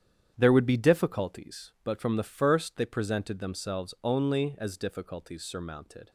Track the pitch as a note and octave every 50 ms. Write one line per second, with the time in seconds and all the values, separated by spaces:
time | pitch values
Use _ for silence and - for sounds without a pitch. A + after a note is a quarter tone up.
0 | _ _ _ _ _ _ _ - B2 B2 B2+ C3 A#2+ A#2+ B2+ A#2+ G#2+ D3+ E3+ -
1 | - D3 - - G2 F2+ - - - - - - - - _ _ _ A#2 G#2+ -
2 | - A#2+ A2+ A2 G#2+ - - - C#3+ C#3+ D#3 E3 D#3+ - _ - A#2+ - - B2
3 | G#2+ G2 A2 G#2 G2+ - G#2 F#2+ G2+ F#2+ F#2 - - G#2 F#2+ F#2+ F#2 F2+ - _
4 | - A#2 B2+ C3+ C#3 C#3 C#3 C#3 C#3+ C#3+ C#3+ - A2 G2+ F#2+ - - G2 - F#2+
5 | F2+ - F#2 F2 _ - E2+ D#2+ - - - F2+ F2 E2 D#2 D2 - _ - D#2+
6 | D#2 _